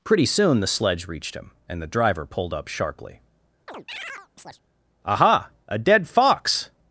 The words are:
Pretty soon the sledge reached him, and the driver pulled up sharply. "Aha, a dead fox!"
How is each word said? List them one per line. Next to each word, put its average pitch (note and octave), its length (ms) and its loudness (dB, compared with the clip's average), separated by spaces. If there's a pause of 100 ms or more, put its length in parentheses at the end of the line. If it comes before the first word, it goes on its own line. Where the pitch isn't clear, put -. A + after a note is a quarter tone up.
Pretty F#3+ 220 4
soon D#3+ 340 2
the F#2+ 80 0
sledge F2+ 400 -2
reached E2 280 -12
him, - 160 -14 (180)
and E2+ 120 -8
the D#2+ 60 -10
driver G2 380 0
pulled E2+ 300 -6
up D2 160 -8
sharply. C#2 500 -8 (1900)
"Aha, E3+ 460 2 (180)
a A2 100 -4
dead F#3 300 4
fox!" - 640 2 (200)